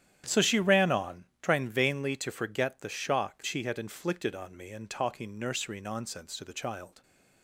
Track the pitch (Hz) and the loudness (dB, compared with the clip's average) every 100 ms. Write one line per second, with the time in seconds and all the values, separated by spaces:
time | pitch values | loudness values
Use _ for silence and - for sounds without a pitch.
0 | _ _ - 220 - 220 185 190 185 117 | _ _ 2 4 6 4 6 6 6 4
1 | 90 87 - _ - 151 127 113 135 143 | 0 -10 -18 _ 2 2 4 4 4 4
2 | 139 135 - - 110 104 131 - 104 - | -2 -2 -6 -4 -4 0 0 -2 -10 -8
3 | - 135 101 - - 143 120 117 110 - | 0 0 0 -6 -6 -4 -4 -4 -6 -6
4 | 175 175 - 95 92 90 90 107 110 - | -4 -2 -4 -4 -12 -14 -14 -12 -10 -2
5 | 123 - 110 104 120 127 - 101 101 113 | -2 -2 -10 -6 -4 -4 -6 -6 -6 -6
6 | 117 87 82 - 92 90 123 98 90 - | -6 -10 -12 -12 -10 -6 -6 -8 -12 -18
7 | _ _ _ _ | _ _ _ _